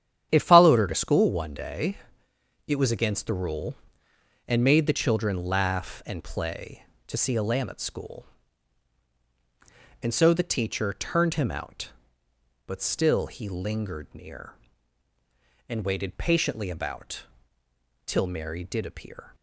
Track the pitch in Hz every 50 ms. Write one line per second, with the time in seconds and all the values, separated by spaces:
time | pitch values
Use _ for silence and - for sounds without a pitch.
0 | _ _ _ _ _ _ - 147 - - 180 170 180 165 131 113 104 87 90 -
1 | - - 143 170 226 160 101 85 80 80 71 73 69 69 73 85 113 190 196 -
2 | - - _ _ _ _ _ _ _ _ _ _ _ - 143 135 139 113 113 101
3 | 113 107 104 - - - 104 90 92 82 78 76 78 110 139 - - - _ _
4 | _ _ _ _ _ _ _ _ _ - 123 120 120 131 147 160 151 147 143 -
5 | - 135 110 107 110 104 95 90 87 90 92 98 95 92 95 92 - - - -
6 | - - 104 - - - - 101 85 80 - - - - - - - _ _ _
7 | _ - - - - - 123 110 107 104 117 135 127 98 98 - - - _ -
8 | - - - - - - _ _ _ _ _ _ _ _ _ _ _ _ _ _
9 | _ _ _ _ _ _ _ _ _ _ _ _ - - - - - - - _
10 | - 120 - - 165 170 170 175 175 - - 135 113 107 - - 113 101 98 _
11 | - - - 170 170 170 - 151 139 101 73 73 - - - - - - - -
12 | _ _ _ _ _ _ _ _ _ _ _ _ _ - 95 - - - - -
13 | 160 160 127 101 80 - - - 110 101 92 90 90 104 107 110 110 92 82 76
14 | 78 _ - 85 85 85 73 - - - - _ _ _ _ _ _ _ _ _
15 | _ _ _ _ _ _ _ _ _ _ _ _ _ - 120 110 95 98 95 92
16 | 95 92 - - - - 170 165 - - 117 107 107 92 85 80 76 71 67 -
17 | - _ - - - _ _ _ _ _ _ _ _ _ _ _ _ _ _ _
18 | _ - - - 98 90 90 80 80 78 80 87 90 98 - 113 92 - - -
19 | - - - - - - - _